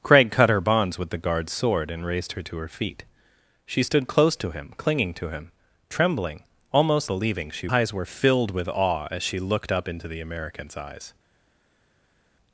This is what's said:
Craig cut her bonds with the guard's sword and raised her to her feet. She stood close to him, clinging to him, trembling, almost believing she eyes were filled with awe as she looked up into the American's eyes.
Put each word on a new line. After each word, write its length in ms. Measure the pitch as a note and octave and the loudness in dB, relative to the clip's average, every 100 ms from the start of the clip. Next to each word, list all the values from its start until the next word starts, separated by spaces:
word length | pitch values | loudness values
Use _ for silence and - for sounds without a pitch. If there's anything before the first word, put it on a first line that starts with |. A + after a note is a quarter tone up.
Craig 280 | - C#3+ A#2 | 8 8 8
cut 180 | - A#2 | 6 6
her 120 | G#2 | 6
bonds 360 | F#2 A2 F#2+ F2 | 4 2 2 -2
with 120 | F2+ | -6
the 80 | F2 | -4
guard's 340 | E2+ E2 E2 | -2 -2 -2
sword 400 | - B2 F#2 D2+ | -2 0 0 -2
and 140 | E2 | -6
raised 280 | F2 F2 - | -4 -4 -4
her 80 | - | -10
to 160 | - E2 | -8 -8
her 100 | D#2 | -10
feet. 360 | - G#2 - - _ _ _ _ _ | -6 -6 -6 -20 _ _ _ _ _
She 180 | - - | -6 -2
stood 240 | B2 D3+ B2+ | 2 0 2
close 280 | D#3 D#3+ - | 4 4 2
to 140 | F#2 | -6
him, 220 | D#2 C#2+ - | -6 -10 -6
clinging 360 | - D3+ G#2+ | -2 0 -2
to 140 | - E2 | -4 -6
him, 220 | D#2 D#2+ _ _ _ _ | -8 -10 _ _ _ _
trembling, 540 | - F3 C#3 F2 D2 _ _ _ | 0 2 2 -4 -8 _ _ _
almost 380 | C#3 D#3 D3+ - | 2 4 2 0
believing 440 | F#2+ A2 F2+ D2+ | -2 -2 -2 -8
she 160 | - F2 | -8 -2
eyes 280 | A#2+ A2+ | 0 0
were 120 | G2+ F2 | -2 -6
filled 460 | - C3+ B2+ A2+ | 2 2 4 0
with 160 | F2+ F2 | -2 -2
awe 400 | - F#2+ D#2+ D2+ | 0 2 0 -4
as 100 | F2+ | -6
she 180 | - F#2+ | -4 -4
looked 320 | F#2+ G#2 - | -2 -2 0
up 160 | F#2 F2+ | -2 -2
into 200 | E2+ E2+ | -8 -8
the 140 | E2 | -8
American's 560 | D#2+ E2 D#2 - D2+ D#2+ | -8 -8 -8 -10 -12 -12
eyes. 360 | C#2+ D2 - _ _ _ _ _ _ _ _ _ _ _ _ _ _ | -12 -14 -18 _ _ _ _ _ _ _ _ _ _ _ _ _ _